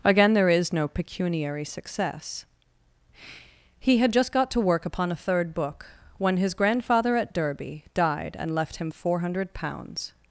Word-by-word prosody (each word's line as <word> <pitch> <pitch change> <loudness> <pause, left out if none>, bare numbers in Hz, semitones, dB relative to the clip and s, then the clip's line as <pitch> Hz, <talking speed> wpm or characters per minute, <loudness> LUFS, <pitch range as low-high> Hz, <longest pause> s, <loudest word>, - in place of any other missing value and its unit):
Again 205 +1 +7
there 195 -4 +5
is 170 0 +3
no 155 -3 +1
pecuniary 155 -3 -4
success. 150 - -6 1.3
He 260 -2 +5
had 245 -1 +4
just 250 +1 +3
got 260 -1 +2
to 240 - +1
work 175 -6 +2
upon 180 0 -2
a - - -2
third 175 0 -1
book, 150 -3 -5 0.3
when 190 -1 +2
his 190 0 +1
grandfather 230 +4 +3
at 230 -2 -1
Derby 150 -2 -4
died 160 -4 0
and 160 - -4
left 160 -1 -2
him 165 -2 -5
four 175 +2 -2
hundred 180 +2 -3
pounds. - - -7
180 Hz, 165 wpm, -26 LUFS, 160-205 Hz, 1.3 s, Again